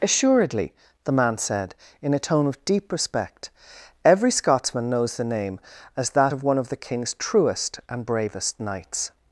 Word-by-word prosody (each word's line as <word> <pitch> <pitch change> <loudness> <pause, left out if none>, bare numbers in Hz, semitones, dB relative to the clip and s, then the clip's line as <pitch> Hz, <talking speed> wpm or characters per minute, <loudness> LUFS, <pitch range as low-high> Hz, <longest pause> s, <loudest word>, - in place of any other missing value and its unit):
"Assuredly," 235 - +3 0.3
the 145 - -3
man 120 -4 +3
said 100 -3 -3 0.3
in 145 -2 0
a 145 - +2
tone 150 -1 +2
of 140 0 -5
deep 200 +1 0
respect, 175 -4 -3 0.5
"every 235 +8 +7
Scotsman 130 - +2
knows 120 -1 -1
the 125 - -2
name 105 -5 -4 0.4
as 130 -2 -1
that 140 0 +4
of 140 -1 -6
one 140 -1 +3
of 130 -3 -2
the 140 - -6
king's 120 -3 -5
truest - - +1
and 120 -2 -7
bravest 110 -5 -2
knights." 100 -5 -5
130 Hz, 165 wpm, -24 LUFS, 115-145 Hz, 0.5 s, every